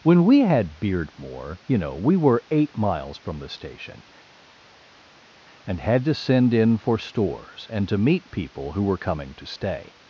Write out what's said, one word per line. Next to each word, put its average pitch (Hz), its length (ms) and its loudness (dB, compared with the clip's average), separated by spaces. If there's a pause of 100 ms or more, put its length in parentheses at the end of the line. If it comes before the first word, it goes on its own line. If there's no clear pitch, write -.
When 170 220 6
we 269 140 6
had 127 400 0
Beardmore, 73 880 -6
you 131 100 2
know, 73 180 -4
we 127 220 2
were 135 320 4
eight 151 260 0
miles 80 440 -4
from 78 180 -10
the 69 120 -14
station, - 540 -16 (1600)
and 90 140 -6
had 127 240 0
to 156 100 0
send 127 400 2
in 113 240 4
for 113 220 -2
stores - 680 -6
and 101 200 -4
to 104 100 0
meet 147 320 0
people 71 440 -8
who 98 100 0
were 98 140 0
coming 71 360 -6
to - 120 -18
stay. - 500 -10 (140)